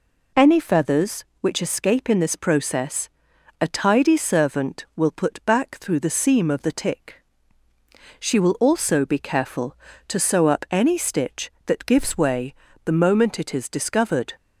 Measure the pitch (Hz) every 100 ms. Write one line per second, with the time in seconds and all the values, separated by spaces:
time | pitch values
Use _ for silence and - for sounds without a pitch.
0 | _ _ _ - 285 330 - 170 151 143
1 | 202 - - _ - - 175 - 190 254
2 | - 202 160 - - 151 - 131 135 -
3 | - _ _ _ _ _ 165 - 196 220
4 | 285 320 - 170 147 139 135 - - -
5 | 160 - 185 - - 233 269 - - 151
6 | 160 - - 262 160 143 160 - 196 -
7 | - - _ _ _ _ _ _ _ -
8 | - - - 226 180 185 247 339 - 156
9 | 135 143 - 143 127 - 123 _ - -
10 | - 190 - 190 156 147 - 180 262 349
11 | - - 127 - - _ - 165 - 262
12 | - - 143 127 127 - _ _ - 165
13 | 175 208 226 - 160 139 - 147 - 214
14 | 226 143 113 - _ _